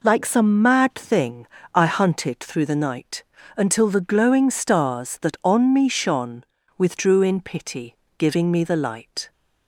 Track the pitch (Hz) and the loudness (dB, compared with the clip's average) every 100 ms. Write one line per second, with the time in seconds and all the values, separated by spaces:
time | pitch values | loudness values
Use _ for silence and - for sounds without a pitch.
0 | 220 233 - 254 214 208 233 262 262 - | 2 0 0 2 2 4 4 4 2 -2
1 | - 208 123 120 117 - - - 165 - | -2 0 0 -6 -20 -20 -4 0 0 2
2 | 190 - 147 120 - 165 147 147 147 123 | 0 0 -6 -8 -6 -4 -2 -2 -4 -6
3 | - - _ _ - - 202 220 220 196 | -14 -18 _ _ -14 -2 0 2 2 0
4 | 180 208 233 269 269 - - 185 139 123 | 0 2 4 4 2 -2 0 0 0 -4
5 | 127 - 165 - 180 220 254 269 269 - | -10 -6 -6 -2 0 2 4 2 0 -2
6 | - 143 120 120 _ _ _ - 180 - | -2 -2 -4 -12 _ _ _ -2 -2 0
7 | 190 190 190 190 - 170 - 139 120 _ | 2 4 2 -2 -6 -10 -10 -12 -14 _
8 | _ _ 156 170 175 170 170 165 135 113 | _ _ 0 2 0 0 0 -2 -2 -8
9 | _ - - _ _ _ | _ -14 -14 _ _ _